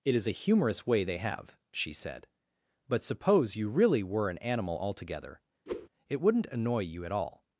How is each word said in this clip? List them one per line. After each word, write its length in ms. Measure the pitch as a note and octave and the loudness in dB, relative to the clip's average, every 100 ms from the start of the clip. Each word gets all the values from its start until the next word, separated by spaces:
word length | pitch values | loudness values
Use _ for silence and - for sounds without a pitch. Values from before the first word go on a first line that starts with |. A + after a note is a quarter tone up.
"It 120 | C#3+ | 2
is 100 | A#2+ | 2
a 60 | G#2 | 0
humorous 560 | F#2+ - A3 B2 - - | -2 2 4 4 0 2
way 160 | A2+ | 2
they 140 | F#2 E2+ | 2 -2
have," 400 | G#2 - - _ _ | -4 -6 -10 _ _
she 220 | - - | -8 -4
said. 340 | D2 D#2+ B1 - _ _ _ _ _ - | -4 -4 -8 -16 _ _ _ _ _ -2
"But 160 | A#2+ | -2
suppose 520 | - A#2 - G3+ A2+ | 0 -2 4 4 4
you 140 | G#2+ G#2 | -2 -2
really 320 | C3 A3+ B2+ | 4 4 4
were 280 | F#2 G#2+ G2+ | 0 -2 -2
an 100 | F2 | -2
animal 380 | A#2+ A#2+ F2+ E2+ | -2 -2 -2 -2
altogether, 640 | G2+ G2+ E2+ D2+ C2+ C#2 _ _ - - - _ _ | -4 -6 -8 -8 -10 -18 _ _ -10 -10 -10 _ _
it 100 | C3+ | 0
wouldn't 280 | F3+ A3+ - | 2 2 -2
annoy 320 | A#2+ A2+ A#2+ | -2 0 0
you 260 | F2+ E2+ E2+ | -2 -6 -4
at 60 | |
all. 340 | G2+ E2 - _ | -4 -4 -10 _